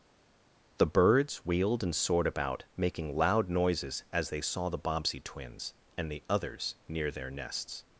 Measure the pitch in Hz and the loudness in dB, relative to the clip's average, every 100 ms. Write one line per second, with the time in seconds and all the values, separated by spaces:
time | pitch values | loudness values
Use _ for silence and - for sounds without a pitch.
0 | _ _ _ _ _ _ _ - 85 92 | _ _ _ _ _ _ _ 0 4 6
1 | 92 127 147 - - 87 98 120 90 82 | 8 6 2 -4 0 2 2 2 0 0
2 | - 85 78 76 69 67 - - 90 - | 2 2 2 0 -2 -4 -8 -2 -2 0
3 | 78 71 82 110 95 90 90 85 69 - | -4 2 4 2 2 2 2 2 -4 -10
4 | - 87 82 76 - - 90 82 80 80 | -4 -4 -2 -4 -4 -4 -4 -2 -2 -2
5 | 76 - - - 64 57 - - _ - | -2 -6 -10 -12 -12 -12 -14 -14 _ -6
6 | 82 76 - 98 71 58 - - - 80 | -6 -6 -2 -2 -2 -6 -10 -10 -6 -2
7 | 76 73 65 67 64 - - - - | -2 -4 -8 -8 -8 -8 -10 -14 -16